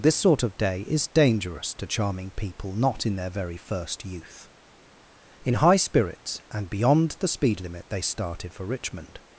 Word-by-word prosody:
This 155 +1 +6
sort 165 -6 +5
of 115 -6 -2
day 95 -1 0
is 150 +7 0
dangerous 110 - +2
to - - -8
charming 95 -3 -3
people 100 -1 -8
not 120 +3 +1
in 105 -4 -1
their 90 0 -5
very 90 -2 -6
first 85 - -6
youth. 90 -4 -13 0.9
In 125 -1 +1
high 175 +7 +8
spirits 195 - +1
and 105 -4 -7
beyond 145 +9 +4
the 185 - 0
speed 125 - +1
limit 85 -1 -12
they 100 -3 -3
started 85 0 -3
for 95 +1 -11
Richmond. 125 +4 -7
100 Hz, 175 wpm, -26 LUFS, 95-135 Hz, 0.9 s, high